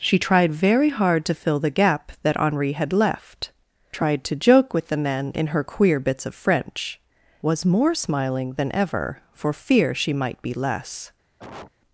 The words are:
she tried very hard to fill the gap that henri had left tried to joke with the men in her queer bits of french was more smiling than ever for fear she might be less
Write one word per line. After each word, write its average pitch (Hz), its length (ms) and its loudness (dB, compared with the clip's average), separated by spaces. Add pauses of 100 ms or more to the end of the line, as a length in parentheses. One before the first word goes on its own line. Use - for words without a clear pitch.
she - 140 2
tried 180 340 2
very 208 380 2
hard 185 360 0
to 170 100 0
fill 151 240 0
the 151 100 0
gap 170 420 0 (120)
that 151 120 2
henri 147 360 0
had 147 200 -4
left - 600 -2 (400)
tried 151 320 -2
to 147 140 -4
joke 262 360 6
with 165 140 -2
the - 80 -2
men 139 400 -2
in 160 120 -2
her 147 180 -2
queer 175 340 2
bits 135 260 -4
of 113 80 -8
french - 680 -4 (400)
was 160 240 -2
more 226 280 2
smiling 131 600 -4
than 139 180 -2
ever 123 500 -4 (120)
for - 200 -4
fear 175 400 2
she - 200 -4
might 135 280 -4
be 120 120 -8
less 123 580 -6 (840)